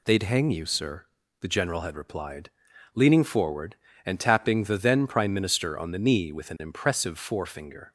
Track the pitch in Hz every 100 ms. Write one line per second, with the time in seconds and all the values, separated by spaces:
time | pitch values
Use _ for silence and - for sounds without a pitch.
0 | - 110 98 127 151 85 78 - 76 73
1 | _ _ _ _ 92 104 90 85 82 76
2 | 71 80 73 71 78 _ _ - - 110
3 | 139 160 147 117 80 73 82 - _ -
4 | - 92 120 110 - 110 104 104 120 131
5 | 139 120 104 98 95 - 87 76 85 90
6 | 120 113 82 76 - 85 80 - 147 131
7 | 92 80 - 107 87 - 73 76 78